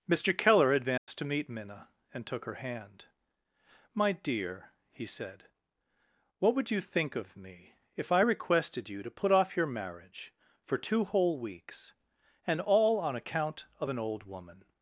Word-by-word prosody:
Mister 170 +2 +4
Keller 195 -9 +7
advanced 130 -2 0
to 155 - -4
meet 145 0 -2
Minna, 105 -4 -12 0.2
and - - -9
took - - -6
her - - -7
hand. 115 -6 -10 0.9
"My 210 -1 +3
dear," 95 - -5 0.2
he - - -10
said, - - -7 1.0
"what 220 +6 +5
would 270 -3 -1
you 205 -3 +1
think 165 -5 -1
of 95 -2 -7
me, 95 -2 -19 0.2
if - - -6
I 180 +1 +7
requested 175 - +2
you 100 -1 -8
to 120 - -9
put 195 - -1
off 190 -1 +5
your 165 - +3
marriage 95 - -9 0.3
for - - -1
two 220 0 +1
whole 180 -5 +2
weeks 100 -8 -9 0.5
and 165 +1 0
all 215 +2 +5
on 145 - -2
account 155 +5 -4
of - - -3
an 135 -3 -3
old 110 -1 -4
woman?" 95 -1 -15
140 Hz, 165 wpm, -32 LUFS, -, 1.0 s, Keller